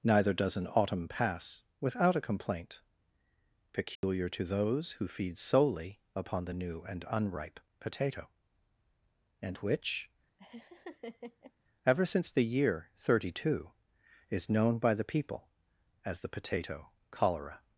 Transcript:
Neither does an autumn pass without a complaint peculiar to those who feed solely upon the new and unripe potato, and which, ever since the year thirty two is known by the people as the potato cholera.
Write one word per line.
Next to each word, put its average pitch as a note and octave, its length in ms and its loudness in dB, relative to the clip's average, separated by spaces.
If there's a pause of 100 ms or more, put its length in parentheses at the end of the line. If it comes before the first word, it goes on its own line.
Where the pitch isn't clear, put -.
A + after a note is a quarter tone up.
Neither G#2 300 6
does F#2+ 240 2
an F2+ 100 -2
autumn F#2+ 400 2
pass - 560 -2 (160)
without F3+ 360 2
a D3+ 60 0
complaint F#2+ 600 -4 (920)
peculiar F#2+ 540 -2
to F#2+ 160 -4
those G#2 500 0
who G2 140 -4
feed F2+ 300 -6
solely G#2 640 4 (160)
upon F#2 300 -2
the F2+ 80 -6
new F2 300 -4
and F2+ 280 -8
unripe F#2 500 -2 (200)
potato, - 500 -4 (1120)
and F#2+ 160 -6
which, - 520 -2 (1800)
ever D3 200 4
since - 260 0
the B2 120 4
year A2+ 520 0
thirty G#2+ 500 0
two G2 260 -2 (580)
is - 200 -2
known A2 280 4
by A2+ 160 4
the A2 100 -2
people - 460 -4 (560)
as F2 160 -4
the - 80 -8
potato - 600 -6 (220)
cholera. D2 520 0 (140)